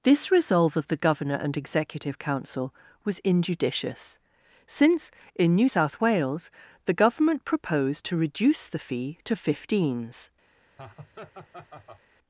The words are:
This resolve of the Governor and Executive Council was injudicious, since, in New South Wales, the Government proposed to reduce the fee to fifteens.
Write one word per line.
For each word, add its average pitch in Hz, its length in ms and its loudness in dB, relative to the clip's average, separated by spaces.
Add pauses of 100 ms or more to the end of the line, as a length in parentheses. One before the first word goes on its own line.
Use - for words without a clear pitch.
This - 280 4
resolve 180 460 4
of 156 100 -4
the 156 100 -2
Governor 143 380 0
and 143 200 -4
Executive 151 600 -4
Council 131 560 -6 (300)
was 208 160 -4
injudicious, - 960 -2 (480)
since, - 460 2 (240)
in 170 180 4
New 226 160 4
South 160 340 0
Wales, 170 520 0 (340)
the 190 80 0
Government 269 520 2
proposed 143 600 -2
to 180 120 -2
reduce 180 500 0
the 160 120 -8
fee 131 440 -8
to 214 140 -2
fifteens. 139 920 -2 (2000)